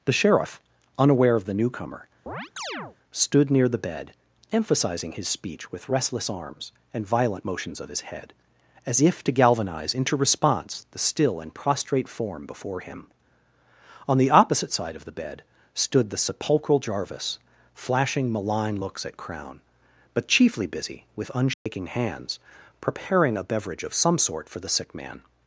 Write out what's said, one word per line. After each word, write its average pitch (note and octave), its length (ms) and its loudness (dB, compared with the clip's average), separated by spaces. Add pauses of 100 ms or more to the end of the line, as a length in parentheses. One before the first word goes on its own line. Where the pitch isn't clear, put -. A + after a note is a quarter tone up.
The - 60 2
sheriff, A#2+ 480 2 (380)
unaware B2+ 380 6
of G2+ 100 0
the G#2 80 -4
newcomer, G2 540 -4 (1040)
stood C#3+ 400 2
near C3 180 6
the A#2 80 0
bed, D2+ 360 -8 (380)
emphasizing F#2+ 600 0
his F#2 180 -8
speech - 420 -10
with - 180 -12
restless B2+ 380 -2
arms D#2+ 440 -10 (200)
and A2+ 140 -6
violent G#2+ 420 0
motions F2 360 -6
of C#2+ 80 -10
his D2 120 -8
head, - 320 -14 (540)
as B2 140 0
if E3+ 240 4
to C#3+ 80 2
galvanize A2 600 2
into C3 220 0
response C3+ 800 0
the - 60 -12
still G#2+ 420 0
and D#2+ 120 -12
prostrate C3+ 540 -2
form E2 400 -8
before G2 320 -8
him. - 300 -14 (960)
On C3+ 120 4
the C3 120 6
opposite D#3 400 6
side E2 240 -6
of D2+ 80 -14
the - 80 -12
bed D2+ 320 -10 (320)
stood A#2 360 2
the - 60 -6
sepulchral - 640 0
Jarvis, G2 600 -6 (360)
flashing C3 560 0
malign G#2+ 500 -2
looks G2 240 -8
at - 140 -10
Crown, C#2+ 440 -12 (520)
but A#2 140 -2
chiefly C#3 400 4
busy, D#2 480 -10
with - 180 -8
unshaking B2 540 -2
hands, E2 500 -4 (440)
preparing D#3+ 540 2
a F#2+ 80 -4
beverage G2+ 400 -4
of D#2 120 -8
some E3+ 240 2
sort D#2 280 -2
for - 120 -12
the G2 100 -10
sick - 240 -4
man. C2 300 -12 (240)